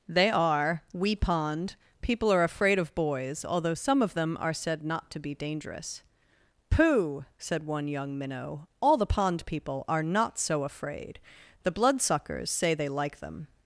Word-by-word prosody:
They 180 +3 +6
are. 160 -3 +2
We 195 +4 +1
pond 170 -1 -1 0.3
people 220 -4 +2
are 175 -2 +6
afraid 195 +3 +4
of 165 -6 -3
boys, 145 -3 -2
although 170 -1 0
some 275 - +3
of 215 -7 0
them 165 0 0
are 160 -1 -1
said 160 0 -3
not 160 +1 -4
to 160 - -8
be 145 -1 -7
dangerous." 150 +1 -7 0.7
"Pooh!" 170 - +4
said 165 -3 -4
one 150 -1 -4
young 140 -1 -5
Minnow. 140 +3 -8
"All 295 +5 +7
the 205 - +2
pond 190 -5 0
people 140 -3 -6
are 160 0 +1
not 200 +8 +1
so 155 -4 +1
afraid! 140 - -8 0.4
The 185 - 0
Bloodsuckers 255 +7 +2
say 170 -3 +3
they 150 -3 -2
like 145 +1 -4
them." 160 - -12
165 Hz, 165 wpm, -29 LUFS, 150-190 Hz, 0.7 s, All